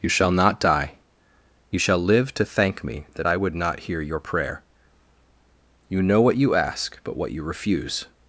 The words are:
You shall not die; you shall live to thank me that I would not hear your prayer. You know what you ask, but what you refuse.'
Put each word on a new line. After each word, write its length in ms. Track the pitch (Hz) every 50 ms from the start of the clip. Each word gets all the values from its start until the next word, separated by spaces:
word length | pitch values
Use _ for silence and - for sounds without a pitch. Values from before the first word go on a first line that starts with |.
You 80 | -
shall 240 | 87 - - 95 90
not 280 | 90 90 92 104 107 -
die; 340 | - 90 76 73 71 71 - _ _ _ _ _ _ _ _ _ _ _ _ _ _ _
you 80 | -
shall 200 | 92 - - 92
live 360 | 90 87 92 107 120 127 135 -
to 120 | - 104
thank 380 | - - - 101 95 95 - -
me 220 | 67 - 73 73 - _
that 140 | - 82
I 100 | 85 87
would 220 | 90 98 92 80
not 260 | 85 85 85 65 -
hear 200 | - - 87 82
your 180 | 76 73 80 78
prayer. 420 | - - - 85 73 - - - _ _ _ _ _ _ _ _ _ _ _ _ _ _ _ _ _ _ _ _ _ _ _ _ _
You 160 | _ 92 95 92
know 180 | 92 104 110
what 160 | 117 123 -
you 160 | 123 139 123 -
ask, 460 | 90 78 - - - - - - - _
but 140 | - -
what 140 | - 85 -
you 120 | 60 78 73
refuse.' 600 | 80 - - - 104 95 73 76 76 - - - - _ _ _